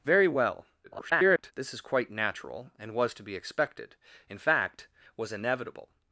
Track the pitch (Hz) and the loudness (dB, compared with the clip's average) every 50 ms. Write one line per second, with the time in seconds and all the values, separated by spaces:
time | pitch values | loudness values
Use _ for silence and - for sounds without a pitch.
0 | _ 139 175 196 196 175 139 135 120 104 87 87 - _ _ _ _ - - - | _ 4 6 6 6 6 4 4 2 2 0 -4 -14 _ _ _ _ -16 -16 -14
1 | - - 160 160 185 190 185 - - - _ - 135 - - 123 - - 139 131 | -2 0 2 4 6 6 6 4 2 -6 _ -10 -10 -10 -10 -14 -6 0 0 0
2 | 120 - 104 107 107 104 92 - - 65 62 92 123 - _ - 107 110 107 117 | 0 0 -4 -2 -2 -2 -2 -6 -12 -12 -12 -12 -12 -14 _ -14 -12 -6 0 0
3 | 123 117 - - 104 104 98 90 - - - - 151 - - - 58 - - _ | 0 0 0 -8 -10 -10 -10 -8 -10 -6 -2 -2 -2 -2 -4 -16 -16 -16 -18 _
4 | _ - - - _ _ 101 101 - 160 160 135 98 - _ - - _ _ _ | _ -20 -20 -20 _ _ -16 -2 2 2 2 2 2 -2 _ -12 -20 _ _ _
5 | - - _ - 113 104 110 98 107 120 131 123 120 - - - - _ _ _ | -20 -18 _ -8 -8 -6 -6 -4 0 -2 -2 -2 -4 -10 -10 -14 -18 _ _ _
6 | _ _ | _ _